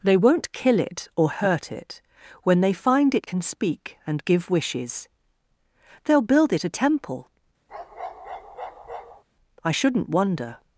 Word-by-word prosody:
They 190 -1 +5
won't 255 - +3
kill 255 -6 +2
it 175 +2 -5
or 160 -2 +3
hurt 180 -1 -1
it - - -13 0.4
when 180 -1 +4
they 190 +1 +3
find 260 +7 +3
it - - -2
can 180 0 -5
speak 170 -1 -3
and 150 -2 -5
give 180 0 +1
wishes. 125 -8 -3 1.0
They'll 300 -2 +5
build 290 +6 +3
it 175 +1 0
a - - -1
temple, 285 - -2 2.3
I - - 0
shouldn't 265 -7 0
wonder." 170 -10 -2
190 Hz, 135 wpm, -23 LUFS, 170-255 Hz, 2.3 s, They